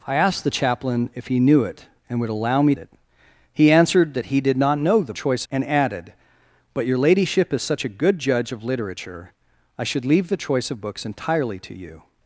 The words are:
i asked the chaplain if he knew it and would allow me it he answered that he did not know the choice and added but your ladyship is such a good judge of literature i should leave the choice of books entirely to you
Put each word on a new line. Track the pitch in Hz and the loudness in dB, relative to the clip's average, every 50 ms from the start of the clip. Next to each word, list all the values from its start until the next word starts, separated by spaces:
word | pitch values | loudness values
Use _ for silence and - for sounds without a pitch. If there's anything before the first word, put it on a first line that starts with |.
| _ | _
i | - 135 | -2 0
asked | 147 180 196 180 - - | 2 2 2 0 0 -4
the | 147 | -4
chaplain | - - 143 127 120 - - 131 123 120 120 - _ | -2 0 0 0 0 -2 -2 -2 -2 -2 -2 -4 _
if | 127 - | -14 -6
he | - 127 123 | -2 0 4
knew | 123 135 151 143 113 | 6 6 6 6 4
it | 90 - - - _ _ _ _ _ | 0 -6 -14 -20 _ _ _ _ _
and | 120 120 | -6 -4
would | 120 110 | -4 -4
allow | 110 107 110 117 127 139 | -4 -4 -2 0 0 2
me | 147 147 139 | 2 2 2
it | 127 120 _ _ _ _ _ _ _ _ _ _ _ _ _ _ | 0 -4 _ _ _ _ _ _ _ _ _ _ _ _ _ _
he | - 156 151 | 4 4 6
answered | 156 165 170 - - 185 170 156 135 | 8 6 6 6 4 2 2 2 -2
that | 131 - | -8 -4
he | - 131 135 | 0 -2 0
did | 135 135 131 | 2 2 2
not | 131 139 139 147 143 | 2 2 2 2 2
know | 147 170 214 226 170 | 2 2 2 2 2
the | 117 101 | -2 -8
choice | - - 143 127 120 - _ | -6 -2 -2 -2 -2 -4 _
and | 139 131 131 | -4 -4 -2
added | 127 151 147 139 120 104 87 85 - _ _ _ _ _ _ _ _ _ _ _ _ _ | 0 0 2 2 0 -2 -8 -12 -16 _ _ _ _ _ _ _ _ _ _ _ _ _
but | 135 120 | -4 -2
your | 127 127 | 0 0
ladyship | 127 135 156 185 196 190 - - 190 175 _ | 2 4 4 4 4 2 0 0 0 0 _
is | 147 123 | -2 -4
such | - - 156 - - | -2 -4 -4 -4 -4
a | 117 | -10
good | 101 101 139 185 196 | -4 0 0 0 0
judge | 165 127 135 127 120 117 - | 0 0 0 0 0 -2 -4
of | 131 107 107 | -8 -8 -6
literature | 120 131 123 110 98 90 - - 95 87 85 87 - _ _ _ _ _ _ _ _ _ | -6 -4 -4 -4 -8 -8 -10 -12 -14 -14 -14 -16 -18 _ _ _ _ _ _ _ _ _
i | - 120 | -8 -6
should | - - 143 120 | -4 -4 -4 0
leave | 131 151 185 185 | 2 2 2 2
the | 170 208 | 0 -4
choice | - - - 139 127 120 - | -6 -2 -2 -2 -2 -2 -4
of | 135 104 | -8 -8
books | 98 107 98 - - | -8 -10 -10 -8 -10
entirely | 110 104 - - - 165 160 135 113 101 90 | -10 -10 -8 -2 -2 0 0 0 -2 -6 -10
to | - - - | -12 -14 -14
you | 92 92 80 80 80 _ _ _ _ _ | -14 -14 -16 -16 -20 _ _ _ _ _